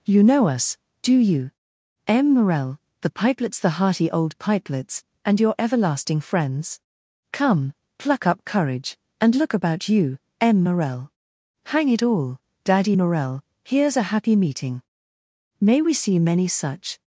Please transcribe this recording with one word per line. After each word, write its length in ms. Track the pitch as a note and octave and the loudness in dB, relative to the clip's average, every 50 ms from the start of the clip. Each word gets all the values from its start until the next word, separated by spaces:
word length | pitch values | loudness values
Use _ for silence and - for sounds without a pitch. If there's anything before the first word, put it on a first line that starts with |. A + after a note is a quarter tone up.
| _ | _
"You 200 | - G3 G3+ G3+ | 4 4 6 6
know 240 | A3+ C4+ C#4+ A#3 | 6 6 4 2
us, 300 | D#3+ C3 A#2+ - - - _ _ _ _ _ - | 2 0 -2 -4 -6 -8 _ _ _ _ _ 0
do 100 | B3 B3+ | 2 2
you, 380 | B3+ A#3 G3+ E3+ C#3 B2+ C3+ _ _ _ _ _ _ _ _ _ _ _ | 4 4 2 2 0 -2 -6 _ _ _ _ _ _ _ _ _ _ _
M. 260 | - G#3+ B3 C#4+ D4 C#4 | 0 0 2 4 4 4
Morel, 460 | B3+ A3 F#3+ E3 D3 C3+ C3 C3+ - _ _ _ _ | 4 4 2 2 0 -2 -4 -8 -12 _ _ _ _
the 80 | - E3+ | -6 -6
Pipelets 480 | _ - G3 B3 C4+ - B3 G3+ - - | _ -2 -2 -2 -2 -2 -6 -8 -6 -2
the 120 | - F3+ | -2 -2
hearty 380 | D3+ E3 G3 F#3+ F3+ - E3 D#3+ | 0 0 0 -2 0 0 -2 -2
old 280 | - E3+ E3 D#3 - _ | 0 -2 -2 -4 -6 _
Pipelets, 640 | - G#3 G#3+ F#3+ _ - C#3 C3 C3 _ - - _ _ _ _ _ | -4 -2 -2 -2 _ -6 -8 -8 -6 _ -14 -16 _ _ _ _ _
and 160 | G3+ G3+ G3+ | 0 0 2
your 140 | A3+ A3 A3 - | 2 0 0 -2
everlasting 640 | A3+ A3+ B3+ A#3+ G3+ E3+ C#3+ C3+ - - D#3+ D#3 | -2 -2 0 0 0 0 -2 -4 -4 -4 -4 -4
friends? 580 | - - - F3+ D3+ C3+ C3 C#3+ D#3+ - - - _ _ _ _ _ _ _ _ _ _ | -4 -2 -2 -2 -2 -2 -4 -6 -8 -10 -14 -16 _ _ _ _ _ _ _ _ _ _
Come, 420 | - - C#4+ C#4 G3+ D3 C3+ C3+ - _ _ _ _ - | -6 -2 0 2 2 0 0 -4 -8 _ _ _ _ -8
pluck 260 | - - C#4+ - - | -4 -4 -4 0 0
up 180 | F3+ F3 _ _ | -2 -2 _ _
courage, 540 | - - G#3 D#3+ C3+ B2+ B2+ C3 - - _ _ _ _ _ | -4 -2 -2 -2 -2 -4 -6 -8 -12 -16 _ _ _ _ _
and 160 | A3 A3+ A#3 | 2 2 4
look 180 | C4+ D#4 - - | 2 0 0 -2
about 360 | F#3+ F3+ E3+ D#3+ D#3+ - - | -2 -2 -2 -4 -4 -2 0
you, 280 | G#3+ G#3+ E3+ C3 C3 - _ _ _ _ | 0 0 0 0 -4 -8 _ _ _ _
M. 240 | A#3 A#3 G#3+ F#3+ F3 | 0 2 4 2 2
Morel! 480 | F3+ F3+ F3 D#3+ C3+ B2+ B2 C3 - _ _ _ _ _ _ _ _ _ _ _ | 2 0 -2 -2 -4 -6 -8 -12 -16 _ _ _ _ _ _ _ _ _ _ _
Hang 240 | - - D4+ D#4 C4+ | -4 -2 0 2 2
it 120 | A#3 G#3 | 0 2
all, 380 | A#3+ A#3+ A3+ F3 C#3 B2+ B2+ - _ _ _ _ _ | 2 0 0 0 -2 -4 -8 -12 _ _ _ _ _
Daddy 320 | F#3+ F#3 G3 F#3+ G#3 | 0 2 2 2 2
Morel, 500 | G3+ F#3+ F3+ E3+ E3+ D#3+ C#3 C3 C3 C3+ _ _ _ _ | 2 2 2 0 0 -2 -2 -4 -6 -8 _ _ _ _
here's 340 | _ - B3+ C#4 C#4+ D4 B3+ | _ -4 0 0 0 0 0
a 60 | C4 | -2
happy 340 | G3+ F3+ G#3 A3 - A3+ A3 | -2 -2 -4 -2 0 2 2
meeting! 440 | G3+ F#3+ D3+ C3 - - C3 B2 B2+ _ _ _ _ _ _ _ _ _ _ _ _ _ _ _ _ | 2 2 0 -2 -6 -8 -8 -8 -10 _ _ _ _ _ _ _ _ _ _ _ _ _ _ _ _
May 220 | G3+ G3+ A#3+ D4 | 2 4 4 4
we 120 | D#4 E4 | 2 0
see 260 | D4+ - - G#3+ F#3+ F3 | -2 -2 0 0 2 2
many 280 | E3+ E3 E3+ F3 F#3 | 2 2 2 0 0
such! 520 | F3 - - - C#3+ C3+ - - - - _ _ _ _ | -2 -4 -6 -6 -6 -8 -8 -12 -14 -14 _ _ _ _